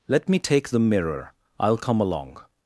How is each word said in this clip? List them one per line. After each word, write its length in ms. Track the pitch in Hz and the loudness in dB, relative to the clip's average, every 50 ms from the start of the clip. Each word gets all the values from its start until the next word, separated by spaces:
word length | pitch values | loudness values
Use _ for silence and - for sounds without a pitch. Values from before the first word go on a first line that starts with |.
| _ | _
"Let 200 | - 127 156 - | 0 0 0 2
me 120 | - 190 180 | 2 0 0
take 300 | - - 147 143 - - | 2 2 2 0 2 0
the 100 | 120 117 | 0 2
mirror 540 | 113 110 107 98 85 80 76 67 65 - _ _ _ _ _ - | 2 2 2 0 0 -2 -6 -6 -10 -14 _ _ _ _ _ -2
I'll 180 | 101 107 113 | 0 0 0
come 240 | - - 131 113 110 | 0 0 -2 0 0
along." 380 | 104 95 85 76 69 65 - - - _ _ _ _ | 0 -2 -2 -6 -8 -12 -18 -20 -20 _ _ _ _